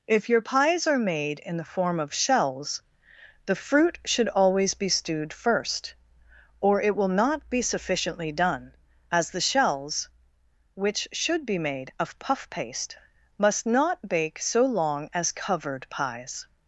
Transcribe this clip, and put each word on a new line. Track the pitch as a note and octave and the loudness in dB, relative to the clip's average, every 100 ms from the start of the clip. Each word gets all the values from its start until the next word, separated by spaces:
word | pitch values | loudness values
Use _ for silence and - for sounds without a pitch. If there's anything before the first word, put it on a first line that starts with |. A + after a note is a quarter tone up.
| - | 2
If | A3 A3 | 2 4
your | A#3 | 2
pies | A3 C4 D4 F4 E4 | 4 2 4 2 2
are | C#4 | 2
made | G#3 D#3 D3 D3 | 2 0 -2 -6
in | - E3+ | -6 -6
the | E3 | -4
form | - F3+ E3+ | -2 0 0
of | D3 | -2
shells, | - - C4 C#3+ C3 D3 - _ _ _ - - _ | -2 2 2 2 -2 -8 -10 _ _ _ -20 -20 _
the | - | -4
fruit | F#3+ - C#4+ E4+ - | -4 2 4 4 0
should | - - A3 | -4 0 2
always | G3 F#3+ G3 G3 | 4 4 4 0
be | - G3 | 0 -2
stewed | - - D#3 D#3 | -2 -2 -4 -6
first, | - A#3 G#3 B2 - - - _ _ - - _ _ | -2 0 0 0 -6 -8 -18 _ _ -20 -20 _ _
or | G3 G3+ | 2 4
it | G#3 G3+ | 2 2
will | F#3+ | 2
not | F#3 B3+ D4+ - | 2 2 0 -2
be | - | -2
sufficiently | - F#3+ - F#3 F3+ E3 D#3+ | -2 -4 -2 -2 -2 -6 -6
done, | D3+ F3+ C3+ B2+ _ _ _ _ | 0 0 0 -8 _ _ _ _
as | F3 E3 | 0 0
the | F#3 | -2
shells | - C4+ A#3 C#3 C#3+ D#3 - _ _ _ _ _ _ | 0 2 2 0 -4 -8 -8 _ _ _ _ _ _
(which | - G3+ G3+ - | -2 -2 -2 -6
should | - - E4+ | -4 -2 -2
be | B3+ F#3 | -2 -2
made | D3+ C#3 C3+ - | -2 -4 -10 -6
of | E3+ - | -6 -6
puff | - C4+ - | -4 -4 -4
paste) | - B2+ - - - _ _ _ - | -8 -8 -8 -10 -14 _ _ _ 2
must | G#3 G3 A3+ | 2 2 0
not | A#3+ D#4+ F4+ G3 | 2 2 -2 -2
bake | F3 D#3 - | -2 -2 -4
so | - A3+ | -2 2
long | C4 G#3+ D#3 D3 D3+ | 2 2 0 -2 -4
as | F3+ E3+ | -2 -2
covered | - - F3 D#3 C3 - | -4 -2 -2 -2 -8 -8
pies. | - C#3 A#2+ B2+ - - _ | -4 -4 -4 -12 -14 -14 _